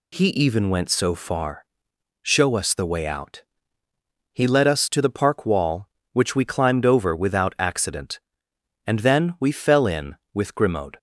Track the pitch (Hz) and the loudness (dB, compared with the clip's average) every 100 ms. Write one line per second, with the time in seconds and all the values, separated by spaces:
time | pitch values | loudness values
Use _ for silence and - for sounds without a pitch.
0 | _ - 190 - 143 110 101 92 87 - | _ -2 0 2 0 2 0 0 -2 -2
1 | 90 85 - 85 78 73 _ _ _ _ | -2 -4 -6 -6 -6 -10 _ _ _ _
2 | _ _ - - 139 113 87 - 90 85 | _ _ -2 2 2 2 -2 -4 -2 -2
3 | 78 71 71 - _ _ _ _ _ _ | -4 -6 -10 -18 _ _ _ _ _ _
4 | _ _ _ - 123 135 143 143 - 151 | _ _ _ -2 2 4 4 2 -2 0
5 | 135 - 143 - 110 101 82 87 104 _ | 0 2 0 0 0 0 0 -4 -10 _
6 | _ 120 127 135 127 - 127 127 120 127 | _ -2 0 0 -2 0 2 4 4 2
7 | 92 82 95 98 95 - 90 - - 73 | 2 -2 -2 0 -2 -2 -6 -4 -6 -8
8 | 69 - _ _ _ _ _ _ - 110 | -12 -16 _ _ _ _ _ _ -4 0
9 | 120 139 175 175 135 147 - 147 117 80 | 2 2 0 -2 -4 -2 4 4 4 -2
10 | 71 - _ 101 101 - 104 80 71 - | -6 -14 _ -4 -4 0 0 0 -8 -16